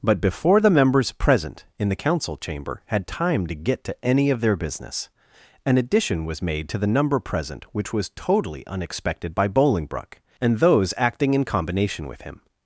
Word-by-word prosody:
But 110 Hz, -1 st, +3 dB
before 155 Hz, -, +4 dB
the 215 Hz, -1 st, +6 dB
members 135 Hz, -, +5 dB
present -, -, 0 dB
in 105 Hz, -, -1 dB
the 95 Hz, -, 0 dB
Council 160 Hz, -, -1 dB
chamber 75 Hz, -4 st, -8 dB
had 105 Hz, -3 st, -1 dB
time 165 Hz, -, -1 dB
to 85 Hz, -, -6 dB
get 75 Hz, -, -3 dB
to -, -, -6 dB
any 140 Hz, +3 st, +3 dB
of 125 Hz, -4 st, -1 dB
their 110 Hz, -3 st, +3 dB
business, 80 Hz, -6 st, -6 dB, 0.5 s
an 130 Hz, -1 st, +3 dB
addition 120 Hz, -, +1 dB
was 80 Hz, 0 st, -7 dB
made 80 Hz, -3 st, -3 dB
to 110 Hz, -, -4 dB
the 105 Hz, -, 0 dB
number 140 Hz, +5 st, +2 dB
present -, -, -6 dB
which 105 Hz, +2 st, -5 dB
was 105 Hz, -5 st, -2 dB
totally -, -, -2 dB
unexpected 85 Hz, -2 st, -6 dB
by 100 Hz, -, +3 dB
Bolingbroke 105 Hz, -, 0 dB, 0.2 s
and 120 Hz, -2 st, +2 dB
those 105 Hz, -, +5 dB
acting 135 Hz, +3 st, +2 dB
in 135 Hz, 0 st, +2 dB
combination 95 Hz, -1 st, -2 dB
with -, -, -14 dB
him. -, -, -14 dB
110 Hz, 185 wpm, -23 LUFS, 90-135 Hz, 0.5 s, the